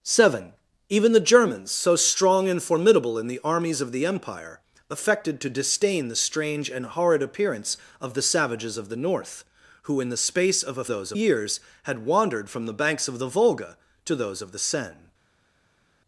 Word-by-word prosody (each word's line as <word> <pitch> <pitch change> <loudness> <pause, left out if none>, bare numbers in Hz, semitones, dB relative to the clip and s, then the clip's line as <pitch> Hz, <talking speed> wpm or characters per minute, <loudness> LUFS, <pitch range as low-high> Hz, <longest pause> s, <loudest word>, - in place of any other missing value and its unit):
Seven - - +4 0.4
Even 215 +3 +4
the 220 - +8
Germans, 220 - +5
so 175 -1 +3
strong 185 +3 +4
and 175 -2 -2
formidable 160 - +3
in 110 - -6
the 125 +1 -7
armies 160 -1 -1
of 135 -4 -5
the 130 +6 -2
empire, 190 0 -8 0.3
affected 205 -9 -1
to 140 - -5
disdain 140 +5 0
the 115 - -10
strange 150 +2 -1
and 125 -1 -8
horrid 170 -1 +1
appearance 135 - -3 0.2
of 130 -1 -10
the 140 - -2
savages 115 -9 0
of 105 -3 -12
the 115 - -8
North, 180 - -5 0.4
who, 145 -4 -2
in 125 - -5
the 120 - -6
space 180 +10 +2
of 130 -1 -9
a 125 -1 -6
those 100 -6 -6
years, 205 - 0 0.2
had 125 -6 -6
wandered 125 - 0
from 115 0 -8
the 110 - -8
banks 150 +4 0
of 130 -4 -9
the 130 - -4
Volga 215 - +1 0.3
to - - -2
those - - -6
of - - -14
the - - -16
Seine. - - -4
150 Hz, 185 wpm, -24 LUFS, 125-185 Hz, 0.4 s, the